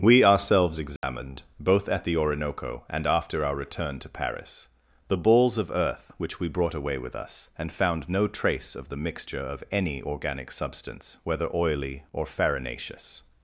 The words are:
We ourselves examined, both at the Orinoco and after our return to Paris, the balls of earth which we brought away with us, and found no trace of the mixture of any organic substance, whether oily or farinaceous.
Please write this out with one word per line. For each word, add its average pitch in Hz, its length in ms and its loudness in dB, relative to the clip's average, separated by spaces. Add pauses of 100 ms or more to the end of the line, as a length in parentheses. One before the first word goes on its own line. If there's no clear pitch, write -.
We 120 200 10
ourselves 95 560 6
examined, 67 640 -8 (160)
both 95 280 4
at 92 180 0
the 82 120 2
Orinoco 73 720 -2
and 78 160 -4
after 78 400 0
our 71 100 0
return 69 440 -6
to - 100 -14
Paris, - 580 -8 (420)
the 95 80 2
balls 113 420 6
of 92 100 -4
earth - 480 -2
which - 220 -6
we 87 80 -2
brought 82 260 0
away 71 240 -4
with 62 180 -8
us, - 400 -10
and 82 160 -6
found 82 380 0
no 98 180 2
trace - 460 -2
of 67 160 -10
the 71 80 -8
mixture 71 500 -4
of 67 160 -8 (100)
any 85 300 -2
organic 71 500 -6
substance, - 720 -8
whether 80 300 -2
oily 73 600 -2
or 76 120 -4
farinaceous. - 1000 -4 (200)